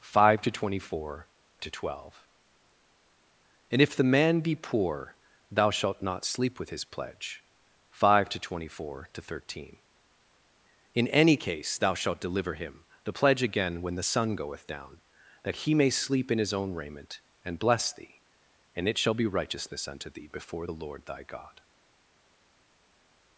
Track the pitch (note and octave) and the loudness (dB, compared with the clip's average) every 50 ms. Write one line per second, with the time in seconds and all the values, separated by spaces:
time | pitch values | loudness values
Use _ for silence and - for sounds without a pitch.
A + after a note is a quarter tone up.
0 | - - - G#2 G#2 G#2+ A2 G#2+ - A#2+ G2+ - A2 G2+ G2 F#2+ - - F2+ D#2+ | -20 4 6 8 8 8 8 6 2 -2 -2 0 -4 -2 -2 -4 -4 -6 -6 -6
1 | D2+ D2+ D2 D2 - _ _ _ _ _ _ _ - D2+ - - - E2 C#2+ C#2 | -6 -6 -10 -10 -14 _ _ _ _ _ _ _ -12 -12 -10 -6 -6 -6 -6 -6
2 | C#2 - - - _ _ _ _ _ _ _ _ _ _ _ _ _ _ _ _ | -12 -18 -20 -20 _ _ _ _ _ _ _ _ _ _ _ _ _ _ _ _
3 | _ _ _ _ _ _ _ _ _ _ _ _ _ _ A#2+ B2 D3 C#3+ - - | _ _ _ _ _ _ _ _ _ _ _ _ _ _ 4 4 4 4 6 2
4 | C3 B2+ C3 C#3 D#3 E3 E3+ E3 D#3 E3 D#3 - - - - A2+ F#2+ E2+ D2+ C#2+ | 4 6 6 6 6 4 4 2 2 0 -4 -4 -4 -2 0 0 2 0 0 -4
5 | C2 - - _ _ _ _ _ _ _ G#2 G#2+ G#2 G#2+ G2 - - G2 G2 - | -8 -12 -18 _ _ _ _ _ _ _ 2 4 4 4 4 2 0 -2 -2 -2
6 | G2 F#2+ F2+ F#2 - - - - B2 B2+ - - E2 - E2 D2+ - _ - - | -4 -4 -4 -4 -6 -6 -2 -2 -2 -2 -2 -6 -10 -8 -8 -10 -10 _ -8 -8
7 | C2+ A#1+ - _ - - - - _ _ _ _ _ _ _ _ _ _ - - | -8 -8 -10 _ -12 -12 -12 -14 _ _ _ _ _ _ _ _ _ _ 0 4
8 | A2 G2+ G#2 G#2 G2 - - F#2 - - F2+ E2+ D#2+ D#2 - - D#2+ D2 C#2 C2+ | 6 8 8 6 4 2 -6 -10 -8 -8 -8 -8 -8 -10 -10 -10 -10 -8 -8 -10
9 | C#2+ - - - - - E2 C#2+ _ - - - C#2+ - - - _ _ _ _ | -12 -12 -14 -14 -10 -10 -10 -10 _ -12 -14 -14 -14 -14 -18 -20 _ _ _ _
10 | _ _ _ _ _ _ _ _ _ _ _ _ _ _ _ _ _ _ _ A#2+ | _ _ _ _ _ _ _ _ _ _ _ _ _ _ _ _ _ _ _ 0
11 | A#2 A#2 - C#3+ D#3+ E3 D3+ - - G2 E2+ D#2 - - - - G#2+ F#2+ F2+ - | 0 2 4 6 6 6 6 4 2 -4 -6 -4 -6 -8 -2 0 0 0 0 0
12 | - G2+ F2 - - F2+ F2+ G2 F2+ F2+ D#2+ D2+ E2+ D2 C2 - _ _ - _ | -2 -2 -2 -2 -4 -2 -2 -2 -2 -2 -6 -6 -8 -10 -10 -16 _ _ -20 _
13 | _ A2 F#2 - C#3+ C#3 C3+ B2+ B2+ A2 G2+ G#2+ F#2+ F2 F2 F2 F2 F2 F2 F#2 | _ -10 -2 2 4 4 4 4 0 -2 0 -2 -2 -2 -2 -4 -4 -4 -4 -4
14 | F2+ - - B2 A2+ A2+ G#2 F2+ D2+ D2 C#2+ - - - D#2 C#2+ C#2 C2+ C#2 E2 | -4 -2 0 0 0 0 -2 -4 -4 -8 -8 -12 -10 -12 -12 -12 -12 -18 -20 -20
15 | _ _ _ _ - - - _ - G2+ F2 - - D3+ D#3 D3+ C#3 C3 - - | _ _ _ _ -20 -20 -20 _ -8 -6 -6 -4 0 2 4 4 4 4 2 0
16 | - - C#3 C3 B2 B2+ A#2+ A2+ G#2+ G2 G#2 G2 G2 G2 F2+ E2 D2 D2 D2 C#2+ | -2 0 0 0 0 0 0 0 0 0 0 -2 -2 -4 -6 -8 -8 -10 -12 -16
17 | C#2 _ - - _ _ _ _ _ F2+ F2 E2+ G#2+ A#2 A#2+ A2 - - - - | -16 _ -18 -20 _ _ _ _ _ -10 -6 0 2 2 4 4 2 -6 -8 -10
18 | G1+ - - _ _ _ _ _ _ _ _ _ _ _ _ E2+ F2 G2+ A2+ - | -18 -20 -20 _ _ _ _ _ _ _ _ _ _ _ _ -2 -2 -2 0 0
19 | - A#2 A2 A#2 A#2 G#2+ F#2 F#2 D#2 - F2 - - - - C#2+ - - C#2+ C#2 | 0 0 0 2 0 0 0 -2 -4 -4 -8 -10 -10 -12 -10 -10 -10 -10 -10 -12
20 | - D2+ - - D2 D2+ - - - - - E2+ E2+ F2 E2 D#2+ D#2+ D2+ C#2 C2+ | -14 -14 -14 -14 -16 -12 -14 -14 -12 -8 -8 -8 -6 -8 -8 -8 -10 -10 -10 -12
21 | - - C2+ C#2 C2+ - - - - - _ - _ _ _ _ _ _ _ _ | -12 -12 -12 -12 -12 -14 -14 -14 -14 -16 _ -20 _ _ _ _ _ _ _ _
22 | _ _ _ _ _ _ _ _ _ _ _ _ _ _ _ _ _ _ _ _ | _ _ _ _ _ _ _ _ _ _ _ _ _ _ _ _ _ _ _ _
23 | _ _ _ _ _ _ _ | _ _ _ _ _ _ _